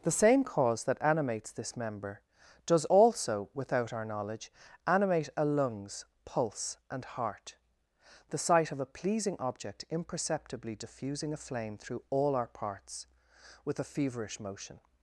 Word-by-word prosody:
The 165 - +2
same 220 - +8
cause 115 - +2
that 130 - +1
animates 135 -8 +1
this 120 +1 -7
member, 100 -3 -7 0.4
does 170 -2 +5
also, 190 - +6
without 125 -3 -1
our 110 -1 -4
knowledge, 105 0 -7 0.3
animate 175 -5 +4
a 150 - +3
lungs, 125 -9 -1 0.2
pulse, - - -2
and - - -7
heart, - - -6 0.7
the 155 - -3
sight 165 0 +5
of 150 - -7
a 135 - -3
pleasing 200 +7 -1
object 125 -5 -6
imperceptibly 155 - -4
diffusing 140 +7 -6
a - - -5
flame 115 -8 -7
through 120 +3 -9
all 135 0 +3
our 120 -1 0
parts, 100 -4 -8 0.6
with 145 0 -4
a 140 - -2
feverish 125 -9 -4
motion. 100 -2 -10
135 Hz, 145 wpm, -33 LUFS, 110-155 Hz, 0.7 s, same